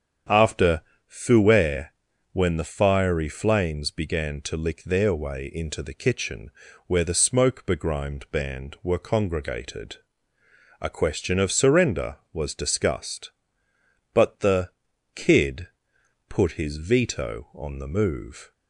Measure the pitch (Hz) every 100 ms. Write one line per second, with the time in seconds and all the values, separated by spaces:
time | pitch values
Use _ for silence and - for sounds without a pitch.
0 | _ _ - 104 110 - 90 80 _ _
1 | _ - - 117 101 110 78 69 73 _
2 | _ _ _ 95 90 82 78 - 101 98
3 | 92 85 76 - 107 107 85 76 73 -
4 | 78 85 76 73 - 82 80 80 - 92
5 | 104 80 73 67 69 82 80 - 67 -
6 | 127 - - - 55 _ - - _ 90
7 | 82 85 - 127 131 - - 87 85 73
8 | 71 71 - 76 69 65 67 - 90 87
9 | - 113 101 82 69 60 58 - 53 -
10 | _ _ _ _ _ _ _ _ - -
11 | 82 - - 92 98 - 135 160 170 78
12 | 60 - _ 82 73 - 76 - 92 62
13 | - - - _ _ _ _ _ _ _
14 | _ 120 107 _ 101 95 92 _ _ _
15 | _ - - 143 69 65 90 _ _ _
16 | _ _ _ - 90 - 76 76 82 123
17 | 117 - 60 55 - - 73 69 67 82
18 | 104 67 55 65 - _